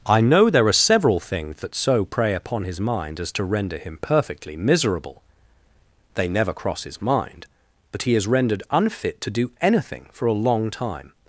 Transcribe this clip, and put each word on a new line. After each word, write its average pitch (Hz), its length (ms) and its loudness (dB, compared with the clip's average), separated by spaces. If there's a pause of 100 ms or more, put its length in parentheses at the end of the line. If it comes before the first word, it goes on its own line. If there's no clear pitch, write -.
"I 107 140 4
know 165 300 6
there 127 180 4
are 101 60 4
several 160 460 4
things 78 380 -6
that - 180 -10
so 120 300 2
prey 110 280 -2
upon 98 320 -6
his 92 160 -8
mind 87 400 -4
as 85 120 -6
to 101 120 -4
render 95 340 -2
him 80 220 -12
perfectly - 560 -2
miserable. 92 680 0 (920)
They 92 140 0
never 92 260 0
cross - 300 -6
his - 180 -12
mind, 110 440 -2 (460)
but - 120 -8
he 120 120 4
is 98 100 2
rendered 117 440 2
unfit 175 520 -2
to - 80 -6
do 120 300 -2
anything 170 520 0
for - 140 -4
a 113 60 2
long 110 380 0
time." 92 420 -8 (160)